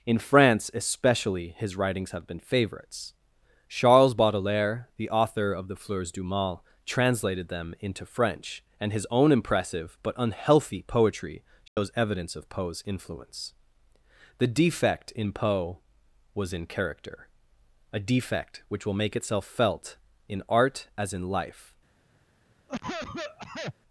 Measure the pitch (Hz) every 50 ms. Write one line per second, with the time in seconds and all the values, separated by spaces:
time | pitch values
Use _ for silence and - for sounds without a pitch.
0 | _ 120 117 113 - - 139 143 139 127 113 104 - - - - - - - -
1 | - 127 117 - - 110 95 90 85 85 85 - 113 101 90 95 95 95 92 95
2 | 95 - - 87 - - 87 85 - - 131 127 117 98 - - - _ - -
3 | - - _ _ _ _ _ _ _ _ _ _ _ _ - - - 123 123 131
4 | 135 135 117 101 110 107 101 101 95 98 104 104 104 104 110 120 120 _ _ -
5 | 113 - 110 110 113 107 - 110 104 101 95 87 95 92 98 - - - 101 92
6 | 92 85 - 98 92 90 98 101 98 92 87 - _ _ _ _ _ - - 131
7 | 123 127 127 113 - 98 95 90 87 - 90 85 82 85 85 _ - 101 95 -
8 | 92 - - - 120 104 78 - - - - - _ _ _ _ 104 107 101 110
9 | 95 - 120 123 143 156 143 117 - - 107 95 90 - - 85 80 85 - _
10 | - 110 - - 123 117 101 - - - 147 151 - - 104 90 - - - 120
11 | 113 104 - - - 95 - - _ _ _ _ _ - _ 107 101 98 _ 120
12 | 117 104 104 90 87 82 - 78 - _ - - 92 87 82 - - 104 98 90
13 | - - 85 65 - _ - - - - _ _ _ _ _ _ _ _ _ _
14 | _ _ _ _ - - _ _ 123 127 110 143 165 175 - - - 107 87 -
15 | - - - - 107 101 95 - 120 107 101 95 87 85 90 - _ _ _ _
16 | _ _ _ _ _ _ _ 101 98 87 90 85 85 - - - 95 80 - _
17 | - - - - - _ _ _ _ _ _ _ _ _ _ _ _ _ - 110
18 | 98 101 123 127 - - - 82 - _ - - _ _ 104 101 - 107 98 101
19 | 107 104 - 120 - - 113 101 - - - - 120 101 82 - - - - _
20 | _ _ _ _ _ - 104 95 - - 104 117 123 139 - - - _ _ -
21 | 104 95 101 90 90 90 98 90 78 - - - - - _ _ _ _ _ _
22 | _ _ _ _ _ _ _ _ _ _ _ _ _ _ 277 226 - - 359 640
23 | - 262 - - 320 605 - _ - - - 640 605 - - _ _ _